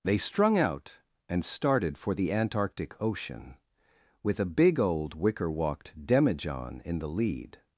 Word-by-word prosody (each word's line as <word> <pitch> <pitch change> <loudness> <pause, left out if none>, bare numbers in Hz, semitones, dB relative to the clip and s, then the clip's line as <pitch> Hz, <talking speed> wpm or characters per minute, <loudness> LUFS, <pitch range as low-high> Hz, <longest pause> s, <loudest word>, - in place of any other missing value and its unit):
They 100 +2 +3
strung 210 - +3
out 80 - -1 0.3
and 90 -1 -1
started 125 - +1
for 100 +4 -3
the 95 -1 -1
Antarctic 105 -2 -2
Ocean, 110 -3 -5 0.7
with 105 -1 -1
a 100 - +2
big 160 - +5
old 80 -5 0
wicker 90 0 0
walked 75 -1 -5
demijohn 75 - +1
in 85 -1 -4
the 80 - -6
lead. 90 - -3
95 Hz, 145 wpm, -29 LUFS, 80-110 Hz, 0.7 s, big